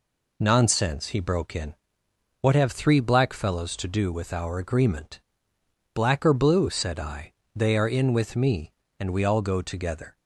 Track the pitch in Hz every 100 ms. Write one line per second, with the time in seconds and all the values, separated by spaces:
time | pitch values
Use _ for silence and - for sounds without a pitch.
0 | _ _ _ _ 107 120 117 - 92 73
1 | - 110 87 87 80 90 76 - _ _
2 | _ _ _ _ 131 139 131 - 151 147
3 | 117 123 131 - 104 87 87 - 98 101
4 | 95 85 80 85 85 90 92 123 131 78
5 | 80 - _ _ _ _ _ _ _ -
6 | 117 139 165 131 147 185 160 - 90 85
7 | 76 76 78 _ _ 104 110 107 110 127
8 | 135 113 110 120 135 92 78 _ _ _
9 | 95 92 98 110 101 95 87 92 87 80
10 | - _